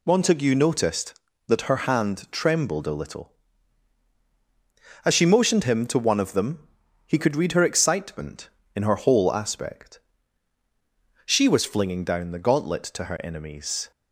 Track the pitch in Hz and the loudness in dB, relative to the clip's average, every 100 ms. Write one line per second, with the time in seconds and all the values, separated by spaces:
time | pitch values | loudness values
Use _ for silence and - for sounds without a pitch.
0 | - 185 185 160 139 131 160 160 82 - | 2 2 4 2 2 4 2 2 -2 -2
1 | - _ _ _ - 113 - 131 - 127 | -10 _ _ _ -2 0 0 -2 0 0
2 | 104 98 - - 160 160 131 76 76 76 | 0 -6 -10 -2 0 0 -2 -4 -4 -6
3 | 78 73 71 _ _ _ _ _ _ _ | -8 -10 -16 _ _ _ _ _ _ _
4 | _ _ _ _ _ _ _ _ - - | _ _ _ _ _ _ _ _ -20 -2
5 | 165 - 170 220 226 220 127 113 123 135 | 0 4 6 6 4 2 2 0 0 0
6 | 113 104 95 98 110 160 _ _ _ _ | 2 0 0 -2 -2 -6 _ _ _ _
7 | _ 151 160 147 175 175 170 - - 190 | _ 0 0 0 0 2 2 2 0 0
8 | 196 - 73 - - _ _ 101 104 101 | -6 -12 -12 -14 -20 _ _ -4 -2 2
9 | - 120 92 107 107 - - - - - | 4 4 4 0 -6 -8 -10 -12 -20 -20
10 | _ _ _ _ _ _ _ _ _ _ | _ _ _ _ _ _ _ _ _ _
11 | _ _ - - 269 135 - 107 95 90 | _ _ -4 2 4 4 2 -2 -2 -2
12 | 90 87 87 87 98 143 82 85 - - | -2 -4 -4 -4 0 0 0 -6 -6 -10
13 | 82 87 85 80 78 73 - - - _ | -8 -8 -8 -10 -12 -12 -8 -8 -10 _
14 | _ | _